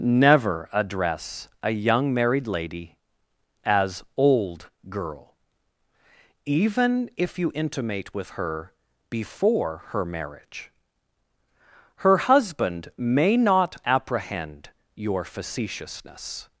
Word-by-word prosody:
Never 120 - +6
address 95 -5 -2
a - - 0
young 115 +5 +2
married 125 +1 +1
lady 85 -3 -6 0.7
as 95 -3 +1
old 120 - +2 0.2
girl, 85 -8 -8 1.1
even 235 +10 +1
if 180 +1 -2
you 170 -3 0
intimate 135 - -4
with 100 -2 -8
her 80 -3 -6 0.4
before 115 - -1
her - - -2
marriage. 80 -4 -10 1.3
Her 190 0 +6
husband 170 - +2
may 140 - +3
not 190 -6 +4
apprehend 95 - -2 0.2
your 100 -4 -3
facetiousness. 85 - -8
115 Hz, 90 wpm, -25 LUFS, -, 1.3 s, Never